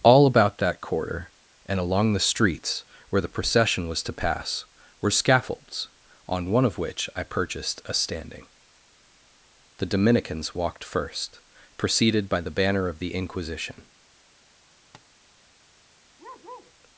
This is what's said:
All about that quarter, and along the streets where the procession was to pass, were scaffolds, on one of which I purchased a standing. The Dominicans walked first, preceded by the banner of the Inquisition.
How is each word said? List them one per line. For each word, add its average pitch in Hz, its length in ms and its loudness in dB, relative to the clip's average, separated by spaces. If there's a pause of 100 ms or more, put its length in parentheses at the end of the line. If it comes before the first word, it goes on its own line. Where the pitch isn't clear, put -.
All 135 220 10
about 110 320 4
that 90 240 -2
quarter, 82 480 -4 (380)
and 98 120 -2
along 95 340 2
the 98 60 0
streets - 680 0 (260)
where 98 100 2
the - 80 -6
procession - 580 0
was 82 160 -4
to 82 100 -6
pass, - 520 -4 (340)
were 107 120 0
scaffolds, - 760 0 (380)
on 90 220 -4
one 123 160 4
of 101 140 -2
which - 360 -6
I 92 60 -6
purchased - 640 -6
a - 80 -6
standing. - 540 -6 (1300)
The - 80 -4
Dominicans 98 720 2
walked 87 280 -4
first, - 580 -8 (360)
preceded 107 520 2
by 90 120 0
the 82 100 -6
banner 95 360 2
of 82 100 -6
the 87 160 -6
Inquisition. 85 680 -8 (3250)